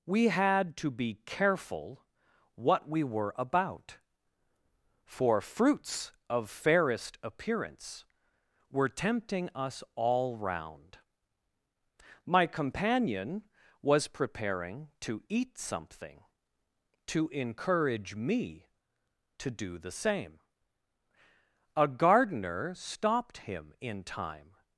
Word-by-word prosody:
We 225 +6 +5
had 195 -4 +4
to 150 -1 -2
be 120 -3 -3
careful 195 -2 -1 0.5
what 145 - +3
we 160 0 +1
were 110 -6 -2
about, 175 +9 -1 1.1
for - - +3
fruits - - +1 0.2
of 120 -3 -1
fairest 155 - +3
appearance - - -5 0.7
were 135 0 +3
tempting 200 - -1
us 135 -2 -5
all 120 +1 +1
round. 85 -5 -7 1.3
My 180 +1 +6
companion 180 - 0 0.4
was 145 +1 +5
preparing 100 - -4
to 110 -4 -5
eat 250 +4 -1
something - - -8 0.9
to 160 -3 +1
encourage 125 - 0
me 110 - -2 0.7
to 135 - -5
do 100 -6 -8
the 90 +2 -11
same. 155 - -2 1.4
A 150 -1 +6
gardener 160 - +4
stopped 230 +6 -1
him 80 -8 -10
in 105 -6 -7
time 75 -3 -8
135 Hz, 95 wpm, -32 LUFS, -, 1.4 s, My